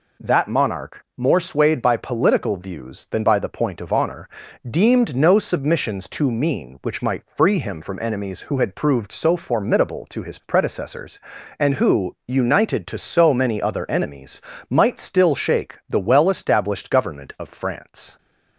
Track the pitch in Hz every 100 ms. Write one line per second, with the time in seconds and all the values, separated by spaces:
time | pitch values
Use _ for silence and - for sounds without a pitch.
0 | _ _ 107 139 101 123 135 82 67 -
1 | _ - 127 175 - 143 151 147 123 117
2 | - 117 151 226 117 95 92 82 64 69
3 | - 110 110 104 92 - 110 87 85 110
4 | 123 71 - - - - 123 131 220 254
5 | 214 127 156 208 - 156 139 165 - 98
6 | - - 143 113 160 107 64 67 117 -
7 | 120 95 _ - 175 202 104 82 - 95
8 | 113 104 101 92 - 135 113 - 151 131
9 | 107 - 165 175 - 113 101 175 95 78
10 | 57 113 90 85 - 185 165 - - -
11 | - - - - - - 143 135 220 123
12 | 90 _ - 131 120 151 220 123 87 107
13 | - - 165 127 127 107 98 92 85 156
14 | 73 69 67 - - - - 135 220 -
15 | - 180 180 135 - 127 - - _ 110
16 | 95 135 175 185 - 110 98 101 - 131
17 | 107 71 69 - 85 - 95 82 - -
18 | - - _ _ _